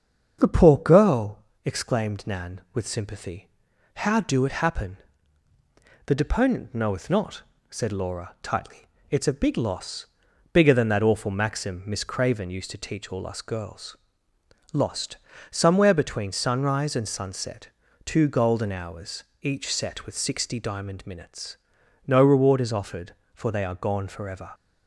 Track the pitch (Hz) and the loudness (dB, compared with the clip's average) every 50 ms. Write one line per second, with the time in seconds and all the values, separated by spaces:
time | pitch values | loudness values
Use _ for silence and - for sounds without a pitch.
0 | _ _ _ _ _ _ _ _ - 196 - - 190 160 143 - - - 156 196 | _ _ _ _ _ _ _ _ 2 4 6 8 10 10 8 8 6 8 8 8
1 | 214 202 143 117 107 104 104 - _ _ _ _ _ 139 - - - - 131 117 | 8 6 2 0 -2 -6 -10 -14 _ _ _ _ _ -8 -6 -6 -4 -2 -2 -2
2 | 107 107 104 98 - 113 101 92 87 87 92 90 _ _ _ 120 104 - - 120 | 0 -2 -4 -6 -6 -6 -6 -6 -6 -10 -12 -14 _ _ _ -6 -6 -4 -6 -6
3 | 104 104 101 - - 95 87 98 _ _ _ _ _ _ _ _ _ _ _ - | -6 -8 -12 -12 -12 -12 -12 -12 _ _ _ _ _ _ _ _ _ _ _ -4
4 | - 208 214 226 180 - 131 127 131 135 - - - 165 - - 107 92 98 - | -2 0 0 0 0 2 0 0 0 0 -2 -2 -2 -2 -2 -4 -6 -6 -10 -16
5 | _ _ _ _ _ _ _ _ _ _ _ _ _ _ _ _ _ _ - _ | _ _ _ _ _ _ _ _ _ _ _ _ _ _ _ _ _ _ -20 _
6 | _ - 143 131 147 - - - 254 269 220 - 120 113 - 113 110 107 98 90 | _ -2 -2 -2 0 0 2 2 2 2 2 -2 -4 -8 -4 -2 -2 -2 -2 -4
7 | - - 165 214 - - - - - _ _ _ _ _ - - 123 107 101 95 | -4 -2 -2 -2 -2 -4 -12 -18 -20 _ _ _ _ _ -6 -6 -4 -4 -2 -4
8 | 92 90 90 87 87 - - _ - - - 110 - - - - - _ _ _ | -4 -4 -4 -8 -10 -14 -18 _ -6 -4 -4 -4 -4 -8 -20 -20 -20 _ _ _
9 | _ _ - 135 - 156 135 - - 294 285 190 120 107 90 - - - - - | _ _ -2 0 0 -2 0 2 0 0 0 0 -2 -2 -4 -6 -8 -12 -14 -14
10 | - _ _ _ _ _ _ _ _ _ _ 175 160 143 131 123 117 110 107 104 | -14 _ _ _ _ _ _ _ _ _ _ 6 8 8 8 6 4 4 2 4
11 | 110 110 107 104 - 107 98 98 107 107 - - - 101 90 90 92 104 104 - | 4 4 4 2 -2 -6 -2 -2 -2 -2 -4 -6 -8 -8 -10 -8 -8 -6 -6 -6
12 | - - - - 127 127 123 104 95 90 92 95 - - - 101 - - 107 98 | -6 -6 -2 0 0 0 0 -2 -4 -8 -8 -8 -8 -10 -12 -14 -10 -10 -10 -10
13 | - - 95 92 92 - - - - - 120 110 104 95 - - - - - _ | -10 -10 -10 -8 -8 -10 -12 -12 -8 -8 -6 -6 -6 -10 -12 -16 -18 -18 -18 _
14 | _ _ _ _ _ _ _ _ _ _ _ _ _ - - 147 123 92 - - | _ _ _ _ _ _ _ _ _ _ _ _ _ -6 0 0 0 0 -2 -8
15 | - - - - _ _ - - - - - - - 165 180 196 202 202 190 151 | -10 -10 -14 -20 _ _ -20 -20 -20 -12 -4 2 4 4 6 6 6 6 6 4
16 | 135 - - 123 104 98 - - - 131 123 131 139 143 139 139 147 147 - 127 | 0 -2 -4 -6 -6 -6 -6 -4 -2 -2 0 0 0 0 0 0 -2 -2 -4 -4
17 | 107 - - - 101 95 98 - - - - - - - _ _ _ _ _ _ | -4 -4 -6 -8 -8 -8 -8 -10 -10 -10 -12 -16 -20 -20 _ _ _ _ _ _
18 | - - - 160 156 143 - 135 117 113 117 110 113 101 95 92 87 85 85 82 | -14 -2 2 2 2 2 2 2 2 2 2 2 0 -4 -4 -6 -8 -10 -12 -14
19 | - - - - - _ _ _ - 143 139 139 - - - - 123 90 - - | -14 -14 -14 -14 -16 _ _ _ -6 -6 -4 -4 -6 -6 -6 -4 -6 -6 -8 -10
20 | - - - - - - 135 - - - 127 117 - 113 101 98 98 98 98 95 | -14 -12 -8 -6 -6 -4 -4 -4 -6 -6 -6 -6 -6 -6 -6 -6 -8 -8 -10 -12
21 | - 101 92 87 82 _ _ - - - - _ _ _ _ _ _ _ _ _ | -12 -14 -14 -14 -16 _ _ -16 -16 -16 -16 _ _ _ _ _ _ _ _ _
22 | _ 135 131 127 139 139 143 131 135 135 135 131 127 110 113 101 98 - - 87 | _ 2 6 6 8 8 6 6 6 4 4 2 0 -4 -4 -6 -6 -6 -10 -12
23 | 87 - - _ _ _ _ - - 117 107 104 98 90 90 - - 104 101 101 | -12 -14 -18 _ _ _ _ -6 -6 -4 -2 -2 -4 -4 -6 -4 -4 -2 -2 -2
24 | 98 95 - - 104 98 92 90 90 - - _ _ _ _ _ _ | -4 -8 -10 -10 -10 -10 -10 -12 -14 -18 -18 _ _ _ _ _ _